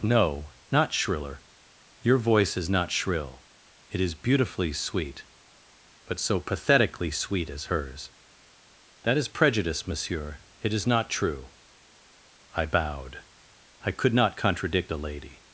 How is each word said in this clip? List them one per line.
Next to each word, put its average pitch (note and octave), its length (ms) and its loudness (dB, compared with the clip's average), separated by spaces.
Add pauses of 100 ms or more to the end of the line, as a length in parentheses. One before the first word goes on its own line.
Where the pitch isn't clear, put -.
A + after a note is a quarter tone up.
"No, E2+ 460 4 (220)
not D3 220 2
shriller: D2 480 -4 (600)
your B2 160 4
voice A2 400 4
is E2+ 100 -2
not F2+ 220 2
shrill, D2+ 540 -4 (480)
it F#2 100 -4
is F2 140 -2
beautifully A#2 580 0
sweet; D2+ 520 -6 (840)
but F2+ 120 -6
so G2 200 0
pathetically G2+ 720 2
sweet F2 400 -4
as C#2 140 -10
hers." C#2 440 -4 (920)
"That B2 140 2
is C#3+ 100 -2
prejudice, A2 580 2
Monsieur; D2+ 540 -6 (220)
it G#2+ 120 -2
is G#2+ 140 -2
not A#2 220 2
true." C#2 400 -2 (1040)
I E2 100 0
bowed; D2+ 540 -2 (680)
I G2+ 60 0
could A#2 220 2
not A#2 240 2
contradict F#2 540 0
a D#2+ 60 -2
lady. D2 480 -10 (100)